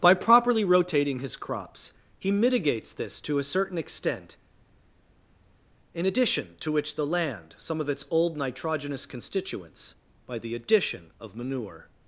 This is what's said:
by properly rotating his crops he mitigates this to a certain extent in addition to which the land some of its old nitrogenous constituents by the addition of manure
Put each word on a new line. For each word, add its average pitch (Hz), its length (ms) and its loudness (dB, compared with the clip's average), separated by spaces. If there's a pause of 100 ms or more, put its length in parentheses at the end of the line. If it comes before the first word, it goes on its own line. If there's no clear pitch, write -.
by 180 140 8
properly 233 480 6
rotating 160 560 4
his 127 160 -6
crops - 560 -6 (260)
he 190 140 -2
mitigates 202 640 2
this - 280 -6
to 147 180 0
a 143 40 -2
certain 190 340 -2
extent 120 600 -4 (1600)
in 175 140 -2
addition 190 540 0
to 156 120 -4
which 147 240 0
the 147 100 -2
land 143 520 -4
some 160 220 -4
of 139 80 -2
its 135 220 -4
old 165 260 2
nitrogenous 143 680 -4
constituents - 920 -8 (300)
by 123 120 -8
the 113 160 -6
addition 117 680 0
of 104 120 -14
manure 113 560 -6 (180)